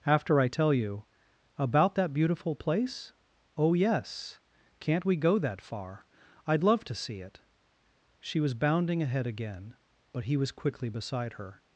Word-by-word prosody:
After 150 0 +5
I 130 - +5
tell 155 +4 +3
you" 105 -5 -2 0.5
"About 150 +8 +4
that 185 -6 +1
beautiful 160 +1 +1
place? 225 - -2 0.4
Oh, 155 +2 +4
yes! 190 +6 0 0.4
Can't 165 +4 0
we 190 -2 +3
go 165 +7 +4
that 105 - -3
far? 95 0 -11 0.4
I'd 155 +1 +2
love 220 +3 +5
to 120 - -7
see 100 -1 -6
it!" 95 +1 -17 0.8
She 160 - -3
was 145 -3 +1
bounding 165 +7 +1
ahead 135 -3 -1
again, 110 -1 -8 0.4
but 125 -3 -6
he 145 +5 +1
was 135 -2 0
quickly 140 -4 -4
beside 115 +1 -5
her. 100 -1 -14
145 Hz, 160 wpm, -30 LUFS, 115-165 Hz, 0.8 s, After